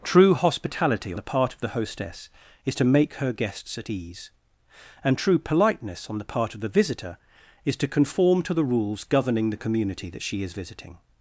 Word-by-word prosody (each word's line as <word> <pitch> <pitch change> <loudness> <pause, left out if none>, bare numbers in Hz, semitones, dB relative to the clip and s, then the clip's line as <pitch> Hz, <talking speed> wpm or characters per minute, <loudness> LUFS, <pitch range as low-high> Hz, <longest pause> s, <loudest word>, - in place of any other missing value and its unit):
True 185 +1 +8
hospitality 170 -5 0
the - - -7
part 130 -2 0
of - - -19
the - - -4
hostess 115 -4 -6 0.3
is 135 - -2
to 135 - +2
make 145 +4 +5
her 130 -3 -2
guests 110 0 -5
at 115 - -9
ease, 90 -4 -9 0.7
and 135 -1 +3
true 185 -3 +4
politeness 155 - 0
on 110 - -6
the 105 - -7
part 115 +1 -3
of 105 - -14
the 110 - -4
visitor 190 - 0 0.5
is - - 0
to - - -1
conform 180 +5 +3
to 180 - -2
the 165 -2 +2
rules 110 -6 -1
governing 120 -6 +1
the 105 - -4
community 105 -5 -3
that - - -12
she 100 -2 -4
is 90 -3 -7
visiting. 95 -3 -12
120 Hz, 195 wpm, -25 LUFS, 105-150 Hz, 0.7 s, True